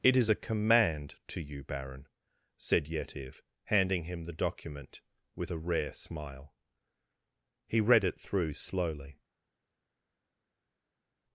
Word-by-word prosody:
"It 130 0 +7
is 115 -4 +5
a 110 - +6
command 105 -11 +3
to - - -3
you, 70 -2 -8
baron," 65 -1 -7 0.5
said 75 - +2
Yetive, 70 -4 -6 0.2
handing 95 -4 +3
him 85 -1 -6
the 85 - -7
document 70 -3 -5 0.3
with 90 +1 -5
a 85 - -2
rare 85 +1 -1
smile. 70 -3 -6 1.1
He 115 - +2
read 110 -2 +6
it 90 - -1
through 85 -6 -1
slowly. 80 -6 -2
80 Hz, 115 wpm, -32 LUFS, 70-95 Hz, 1.1 s, It